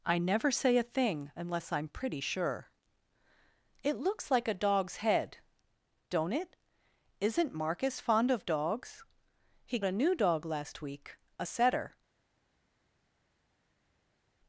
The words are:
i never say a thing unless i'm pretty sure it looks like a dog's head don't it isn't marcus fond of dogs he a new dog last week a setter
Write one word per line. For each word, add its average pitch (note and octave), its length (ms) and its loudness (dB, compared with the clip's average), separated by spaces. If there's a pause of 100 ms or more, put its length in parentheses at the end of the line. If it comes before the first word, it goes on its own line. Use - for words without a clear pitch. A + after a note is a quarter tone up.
i F3 120 2
never F#3+ 340 2
say B3 260 4
a A#3 60 4
thing F3 520 -2
unless E3+ 360 -4
i'm D#3 160 -2
pretty E3 340 -6
sure C#3+ 500 -2 (1120)
it C#4 140 0
looks F4+ 340 -2
like A#3+ 160 2
a A3 60 0
dog's G3 440 0
head F#3 400 0 (720)
don't E3+ 240 0
it F4 220 -4 (640)
isn't A3+ 340 0
marcus D#3+ 460 -2
fond A#3 320 2
of A#3 140 0
dogs E3 580 -2 (640)
he A#3 180 -4
a F#3+ 80 2
new C4+ 220 2
dog E3+ 320 2
last D3+ 360 -6
week C#3+ 360 -10 (200)
a F3 80 -4
setter G#3 520 0 (2500)